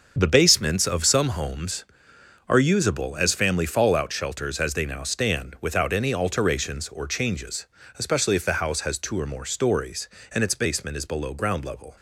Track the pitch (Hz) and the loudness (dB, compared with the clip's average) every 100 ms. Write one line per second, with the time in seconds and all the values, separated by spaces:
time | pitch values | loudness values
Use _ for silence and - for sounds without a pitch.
0 | _ - 87 131 170 - 78 90 - 87 | _ 0 4 6 8 6 4 0 0 2
1 | - 135 147 85 71 67 90 - - _ | 4 4 2 -2 -4 -4 -6 -8 -12 _
2 | _ - - - - 127 143 202 131 67 | _ -20 -20 -20 2 4 4 4 2 0
3 | 65 - 90 - 98 90 82 110 117 82 | -4 0 0 2 2 2 2 4 4 4
4 | 69 - 71 65 73 71 78 78 73 67 | 0 -4 -4 -4 -6 -2 -2 -2 -4 -6
5 | 69 - 120 78 64 - - 92 71 107 | -6 -2 0 -2 -6 -8 -2 0 0 0
6 | 135 120 92 - 98 71 - 71 73 - | 0 0 0 2 2 0 -2 -6 -10 -8
7 | 71 - 123 82 57 - - _ - - | -6 -2 -2 -4 -6 -10 -12 _ -20 -10
8 | - 151 - 92 - 82 80 76 76 71 | -2 0 2 2 2 -2 -2 -2 -4 -6
9 | - 101 71 69 - - 127 87 65 - | -4 -4 -4 -6 -8 0 2 2 -2 -10
10 | - - - - 107 - 107 76 78 71 | -12 -18 -8 -2 -2 0 -2 -2 -6 -8
11 | 71 78 67 69 104 87 67 65 65 - | -4 -4 -4 -4 -2 -2 -4 -10 -14 -20